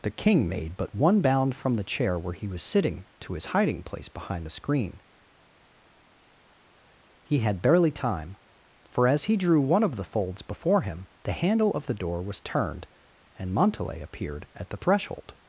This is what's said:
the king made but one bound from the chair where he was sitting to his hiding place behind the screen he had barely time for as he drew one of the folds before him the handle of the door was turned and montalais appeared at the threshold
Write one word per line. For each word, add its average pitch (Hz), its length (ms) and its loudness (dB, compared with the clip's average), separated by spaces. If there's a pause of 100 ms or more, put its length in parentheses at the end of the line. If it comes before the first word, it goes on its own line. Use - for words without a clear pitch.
the 107 80 -2
king 156 380 4
made 85 280 -6
but - 180 -6
one 180 260 4
bound 135 340 2
from 127 200 0
the 104 80 -2
chair 95 340 -2
where 90 160 -4
he 104 140 -8
was 92 160 -4
sitting 104 420 0 (140)
to - 140 -8
his 78 200 -6
hiding 139 300 0
place - 260 -10
behind 82 380 -8
the 78 100 -8
screen 127 460 -4 (2250)
he 143 180 0
had 104 220 0
barely 156 300 6
time 92 440 -4 (540)
for 123 160 4
as 143 200 4
he 220 100 2
drew 175 260 4
one 170 220 4
of 160 100 0
the 98 100 -4
folds 92 380 -4
before 185 400 0
him 92 240 -6 (160)
the - 100 -2
handle 214 420 2
of 151 120 -4
the 113 80 -2
door 87 260 -4
was 101 200 -6
turned 82 480 -4 (500)
and 92 140 -4
montalais 139 500 0
appeared 76 540 -8
at - 140 -10
the - 80 -8
threshold - 580 -2 (120)